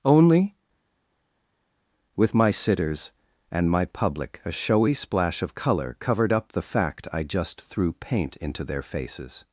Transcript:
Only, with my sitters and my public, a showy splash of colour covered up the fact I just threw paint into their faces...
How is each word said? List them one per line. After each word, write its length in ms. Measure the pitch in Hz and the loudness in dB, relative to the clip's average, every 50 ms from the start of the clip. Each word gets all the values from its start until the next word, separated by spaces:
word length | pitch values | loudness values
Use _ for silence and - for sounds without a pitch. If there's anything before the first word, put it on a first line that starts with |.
| _ | _
Only, 520 | 139 147 156 165 170 160 175 190 202 _ _ _ _ _ _ _ _ _ _ _ _ _ _ _ _ _ _ _ _ _ _ _ _ _ _ _ _ _ _ _ _ _ | 6 8 8 8 8 6 4 4 0 _ _ _ _ _ _ _ _ _ _ _ _ _ _ _ _ _ _ _ _ _ _ _ _ _ _ _ _ _ _ _ _ _
with 180 | - 104 - | 2 2 2
my 200 | - 113 113 107 | 4 4 4 4
sitters 580 | 101 - - 113 98 - 85 78 78 76 - - _ _ _ _ _ _ _ _ | 2 0 0 0 0 0 0 -2 -4 -6 -10 -16 _ _ _ _ _ _ _ _
and 180 | - 87 87 85 | -2 0 2 2
my 180 | 87 90 90 | 2 2 0
public, 540 | - - - 117 90 69 73 69 - - - _ | -2 -4 -2 -2 -2 -2 -4 -8 -10 -10 -12 _
a 80 | - | -10
showy 420 | 82 - - - 110 107 113 123 143 | -8 -8 -2 0 2 4 4 2 0
splash 480 | - - _ - 95 90 85 82 - | -2 -4 _ 0 0 0 0 -2 -4
of 120 | 92 80 _ | -6 -8 _
colour 420 | - - 143 107 80 65 64 60 _ | -4 -2 0 0 0 -2 -6 -10 _
covered 340 | - - 113 101 113 101 | -2 -2 0 0 2 2
up 200 | 110 113 - _ | 2 -2 -2 _
the 100 | - - | -6 -6
fact 460 | - - - 117 92 76 - - - - | -6 -2 0 0 0 0 -4 -8 -12 -8
I 120 | - 82 80 | -6 -6 -6
just 360 | 73 - 92 82 - - - | -2 -4 -4 -4 -4 -8 -14
threw 320 | - _ - 110 92 85 | -18 _ -4 -2 -2 -2
paint 440 | - _ - - 135 107 78 67 - | -2 _ -6 -4 -2 -2 -2 -4 -6
into 260 | - 82 73 69 - | -8 -8 -8 -6 -8
their 200 | 76 65 71 69 | -8 -6 -6 -8
faces... 640 | - - - 76 65 60 - - 69 62 - - - _ | -8 -6 -8 -8 -8 -8 -10 -12 -12 -12 -14 -16 -16 _